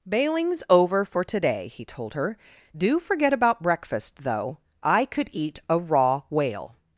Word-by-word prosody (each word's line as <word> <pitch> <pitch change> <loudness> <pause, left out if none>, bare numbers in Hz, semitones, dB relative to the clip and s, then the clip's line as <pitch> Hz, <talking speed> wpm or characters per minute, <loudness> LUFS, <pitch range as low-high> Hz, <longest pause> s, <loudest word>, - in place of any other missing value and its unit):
"Bailing's 320 - 0
over 180 +2 +5
for 180 -2 -2
today," 200 -1 -2
he 120 -1 -14
told 115 -4 -10
her, 190 +10 -4 0.4
"do 215 - +2
forget 320 -6 +1
about 235 -8 +3
breakfast, 170 -1 -1
though. - - -4 0.2
I - - +4
could 285 +1 -4
eat 155 -1 -5
a 165 +1 +3
raw 140 -5 +2
whale." 145 -5 -3
180 Hz, 155 wpm, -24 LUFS, -, 0.4 s, over